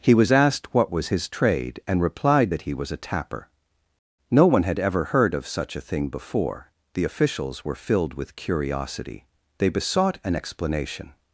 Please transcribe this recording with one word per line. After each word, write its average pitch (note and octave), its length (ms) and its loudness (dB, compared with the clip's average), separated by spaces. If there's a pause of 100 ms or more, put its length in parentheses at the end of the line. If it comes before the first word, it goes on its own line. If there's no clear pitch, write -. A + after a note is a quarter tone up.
He B2+ 120 6
was A2 180 6
asked C3+ 420 2
what A#2 180 2
was E2 180 -2
his F#2 200 -2
trade, C2+ 580 -2
and F2+ 160 2
replied B2+ 500 2
that E2 120 -4
he D2 120 -6
was C#2 180 -6
a D#2 60 -6
tapper. - 520 -8 (840)
No D3 160 8
one A#2 160 4
had F2 160 0
ever F#2 260 0
heard G#2+ 300 2
of C#2 120 -6
such - 280 -8
a D2 60 -6
thing C#2+ 280 -4
before; C#2+ 640 -6 (220)
the F2+ 100 -2
officials D2 640 -4
were C#2+ 100 -4
filled F2 380 0
with C2+ 220 -10
curiosity; C#2 880 -6 (320)
they G2 120 2
besought F#2+ 540 0
an F2 120 0
explanation. D2+ 840 -6 (180)